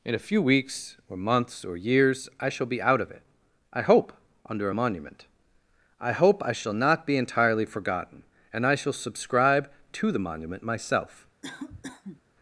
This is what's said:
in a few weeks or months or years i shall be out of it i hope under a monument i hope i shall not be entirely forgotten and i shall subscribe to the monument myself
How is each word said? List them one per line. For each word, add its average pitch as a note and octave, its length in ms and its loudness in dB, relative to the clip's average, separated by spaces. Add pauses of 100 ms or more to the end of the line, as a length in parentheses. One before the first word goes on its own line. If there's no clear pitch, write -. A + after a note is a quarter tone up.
in A#2 120 -2
a A2 40 -4
few G#3+ 220 0
weeks C3+ 560 0 (100)
or G2 100 -12
months A#2+ 460 0
or F2+ 140 -8
years C3 500 2 (120)
i C3+ 100 -4
shall C3 160 -4
be A#2+ 160 -6
out B2 200 2
of F#2 100 -8
it - 100 -20 (500)
i A#2+ 120 -6
hope - 300 6 (360)
under G2+ 180 -4
a F#2+ 60 -2
monument G2 540 -4 (760)
i A#2+ 140 -2
hope G3 280 4
i A#2+ 120 -2
shall G#2+ 220 -4
not C#3+ 300 2
be C#3+ 120 2
entirely A#2 480 2
forgotten F#2 580 -6 (300)
and A#2 120 -2
i C#3 120 4
shall - 220 -4
subscribe C3+ 680 0 (240)
to G#3+ 200 0
the G#2 120 -2
monument E2 380 -8
myself - 600 -4 (1160)